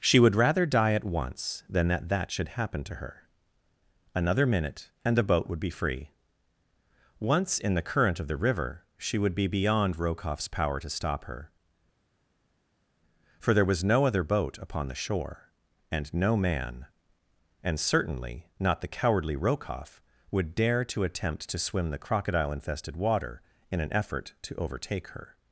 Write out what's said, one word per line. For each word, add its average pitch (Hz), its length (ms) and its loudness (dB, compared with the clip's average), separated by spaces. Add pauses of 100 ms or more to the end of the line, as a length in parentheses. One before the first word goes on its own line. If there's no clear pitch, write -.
She - 160 6
would 117 160 8
rather 151 300 4
die 113 280 4
at 107 100 0
once 82 640 -4
than 87 200 4
that 87 200 0
that 95 220 -2
should - 180 -4
happen 104 360 -6
to - 100 -10
her. - 340 -12 (880)
Another 92 320 4
minute 85 420 0 (140)
and 117 140 4
the 101 120 2
boat 87 180 4
would 82 120 -4
be 92 100 -2
free. 71 420 -4 (1080)
Once 151 400 0
in 101 140 2
the 85 80 2
current 107 360 2
of 78 100 -6
the 76 100 -2
river 82 480 -2 (100)
she - 220 -4
would 101 180 2
be 98 100 2
beyond 98 540 0
Rokoff's 82 480 -4
power 71 320 -2
to - 80 -10
stop 73 380 -4
her, 65 260 -12 (1900)
for 113 120 2
there 98 140 6
was 90 160 2
no 117 220 4
other 104 180 2
boat 80 360 0
upon 73 280 -6
the 65 80 -8
shore, 76 560 -6 (400)
and 76 220 -4
no 98 240 2
man, 65 480 -2 (800)
and 80 160 0
certainly 62 680 -2 (140)
not 92 220 2
the 85 60 -8
cowardly 85 480 0
Rokoff, 85 640 -4 (280)
would 85 240 0
dare 120 300 2
to 104 200 -2
attempt 82 440 -4
to 87 100 -6
swim 87 320 -2
the 73 80 -4
crocodile 87 540 0
infested 73 460 -6
water 87 420 -2 (300)
in 90 100 -2
an 78 140 -2
effort 101 480 -2
to - 140 -12
overtake 85 520 -6
her. - 300 -16 (140)